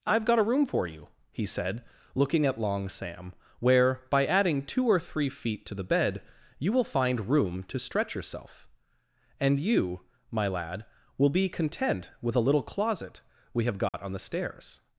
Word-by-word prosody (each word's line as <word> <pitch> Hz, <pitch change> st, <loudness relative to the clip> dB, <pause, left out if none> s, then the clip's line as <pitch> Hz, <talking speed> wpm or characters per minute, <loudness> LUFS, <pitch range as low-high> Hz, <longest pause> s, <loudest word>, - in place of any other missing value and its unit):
I've 220 Hz, 0 st, +3 dB
got 235 Hz, 0 st, +5 dB
a -, -, +6 dB
room 255 Hz, +7 st, +3 dB
for 165 Hz, -, -1 dB
you," 80 Hz, -2 st, -14 dB, 0.2 s
he -, -, -3 dB
said, 95 Hz, +7 st, -1 dB, 0.3 s
looking 140 Hz, +3 st, +3 dB
at 130 Hz, -4 st, 0 dB
Long 100 Hz, -3 st, -2 dB
Sam, 90 Hz, -1 st, -5 dB, 0.3 s
"where, 130 Hz, +1 st, +5 dB
by 140 Hz, -1 st, +4 dB
adding 175 Hz, -6 st, +3 dB
two 255 Hz, -, 0 dB
or 205 Hz, -5 st, +6 dB
three 150 Hz, -3 st, -2 dB
feet 110 Hz, -5 st, -5 dB
to 105 Hz, -, -5 dB
the 95 Hz, -, -5 dB
bed, 90 Hz, -, +1 dB, 0.3 s
you 185 Hz, -, 0 dB
will 250 Hz, -2 st, +1 dB
find 125 Hz, -5 st, +1 dB
room 95 Hz, -11 st, +2 dB
to -, -, -5 dB
stretch -, -, 0 dB
yourself; -, -, -6 dB, 0.7 s
and 140 Hz, 0 st, +4 dB
you, 95 Hz, -, +1 dB, 0.3 s
my 105 Hz, -3 st, 0 dB
lad, 90 Hz, +2 st, -5 dB, 0.3 s
will 140 Hz, +1 st, +5 dB
be 185 Hz, +5 st, +2 dB
content 160 Hz, -, -2 dB
with 120 Hz, +1 st, -2 dB
a 120 Hz, -1 st, +4 dB
little 145 Hz, +1 st, +4 dB
closet 210 Hz, -, -3 dB, 0.3 s
we 120 Hz, -1 st, 0 dB
have 110 Hz, -5 st, -1 dB
got -, -, -3 dB
on 100 Hz, -1 st, -6 dB
the 95 Hz, -, -5 dB
stairs. -, -, -4 dB
130 Hz, 185 wpm, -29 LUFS, 100-165 Hz, 0.7 s, a